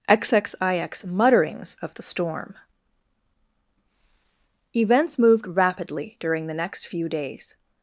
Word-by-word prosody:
XXIX 200 -4 +3
MUTTERINGS 220 +8 +2
OF - - -10
THE - - -9
STORM 175 +2 -2 2.2
Events 250 +7 +2
moved 225 -3 +4
rapidly 185 +1 -2
during 160 -1 -3
the 160 - -8
next 170 +4 -6
few 165 -2 -6
days. 150 -4 -5
185 Hz, 100 wpm, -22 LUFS, 165-225 Hz, 2.2 s, moved